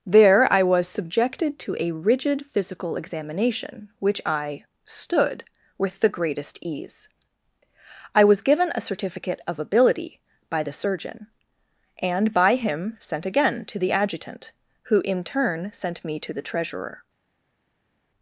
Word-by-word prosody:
There 200 Hz, 0 st, +8 dB
I 195 Hz, -1 st, +6 dB
was 180 Hz, -1 st, +4 dB
subjected 230 Hz, -, +1 dB
to -, -, -6 dB
a 170 Hz, +1 st, -1 dB
rigid 260 Hz, -, 0 dB
physical 185 Hz, -7 st, -3 dB
examination, 210 Hz, -, -4 dB
which 200 Hz, +1 st, 0 dB
I 150 Hz, -2 st, -3 dB, 0.2 s
"stood" -, -, +1 dB, 0.3 s
with 195 Hz, 0 st, -3 dB
the 220 Hz, -, +4 dB
greatest 160 Hz, -6 st, -3 dB
ease. 170 Hz, -, -6 dB, 1.1 s
I 210 Hz, -, +9 dB
was 205 Hz, -1 st, +6 dB
given 335 Hz, +5 st, +3 dB
a 235 Hz, -, -3 dB
certificate 190 Hz, -2 st, -4 dB
of 170 Hz, -3 st, -5 dB
ability 255 Hz, -, +2 dB, 0.3 s
by 160 Hz, -2 st, -1 dB
the 145 Hz, -1 st, -8 dB
surgeon, 200 Hz, +5 st, -4 dB, 0.7 s
and 185 Hz, +4 st, 0 dB
by 185 Hz, +5 st, +5 dB
him 215 Hz, -, -4 dB
sent 155 Hz, +2 st, -3 dB
again 240 Hz, +1 st, +1 dB
to 210 Hz, -, -7 dB
the 185 Hz, -1 st, -1 dB
adjutant, 200 Hz, +1 st, -3 dB, 0.3 s
who 215 Hz, -5 st, +3 dB
in 190 Hz, -2 st, -3 dB
turn 205 Hz, -, -2 dB
sent 175 Hz, -4 st, -2 dB
me 155 Hz, -2 st, -6 dB
to -, -, -7 dB
the -, -, -6 dB
treasurer. 165 Hz, +2 st, -6 dB
195 Hz, 140 wpm, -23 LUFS, 170-225 Hz, 1.1 s, I